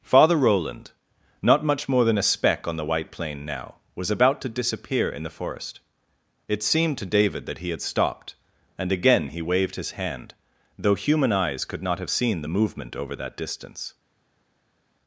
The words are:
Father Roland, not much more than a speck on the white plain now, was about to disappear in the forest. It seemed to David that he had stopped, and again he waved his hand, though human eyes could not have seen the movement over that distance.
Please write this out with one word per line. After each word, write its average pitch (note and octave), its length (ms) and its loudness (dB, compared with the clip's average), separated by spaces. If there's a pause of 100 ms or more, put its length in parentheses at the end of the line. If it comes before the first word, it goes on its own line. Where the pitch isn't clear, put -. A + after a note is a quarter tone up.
Father D#3 320 6
Roland, F#2+ 560 2 (520)
not C3 200 6
much D3 240 0
more B2+ 180 4
than A2 120 4
a G2 60 0
speck - 440 0
on E2 80 -2
the D#2+ 100 -4
white D#2+ 260 -2
plain D2 340 -8
now, C#2+ 300 -10 (200)
was F#2 140 -6
about B2 320 4
to C3 80 -6
disappear A2+ 600 -2
in D2 140 -8
the D#2+ 60 -6
forest. - 500 -8 (680)
It G#2+ 160 -2
seemed E3 340 0
to G#2+ 80 -6
David F#2 400 0
that D2+ 140 -8
he F2 100 -4
had E2 120 -4
stopped, - 540 -4 (420)
and F#2 140 -2
again F#2 380 2
he D2+ 120 -8
waved F2+ 340 0
his - 160 -8
hand, C#2 420 -8 (440)
though G2+ 180 2
human C#3 360 2
eyes E2+ 340 0
could E2 180 -8
not F2+ 160 -2
have F2 120 -6
seen G#2 340 -2
the C#2+ 60 -6
movement E2+ 480 -2
over C#2 220 -6
that C2 200 -10
distance. - 580 -10 (1120)